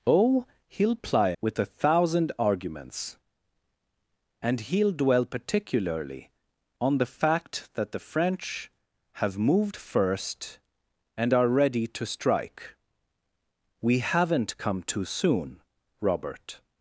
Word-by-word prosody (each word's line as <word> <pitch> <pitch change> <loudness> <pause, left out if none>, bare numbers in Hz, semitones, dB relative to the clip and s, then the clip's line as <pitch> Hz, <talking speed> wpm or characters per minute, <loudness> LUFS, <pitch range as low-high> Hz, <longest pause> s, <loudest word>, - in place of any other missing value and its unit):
Oh, 250 +6 +5 0.2
he'll 215 +4 +1
ply 95 - +2
'with 110 -1 -2
a - - +3
thousand 165 +1 +2
arguments, 90 - -2 1.2
and 120 +1 0
he'll 200 - +2
dwell 135 -5 +3
particularly 95 - -3 0.5
on 135 +2 +2
the 125 0 0
fact 160 +5 0
that - - -4
the - - -5
French 180 +4 -2 0.4
have 100 -2 -2
moved 190 - +2
first 95 0 -2 0.6
and 120 +3 +1
are 125 -1 +6
ready 125 -3 +2
to - - -6
strike. - - -2 1.0
We 120 +2 +3
haven't 170 - +1
come 95 -3 -3
too 95 +1 -2
soon, - - 0 0.4
Robert." - - -3
125 Hz, 110 wpm, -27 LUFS, 105-170 Hz, 1.2 s, are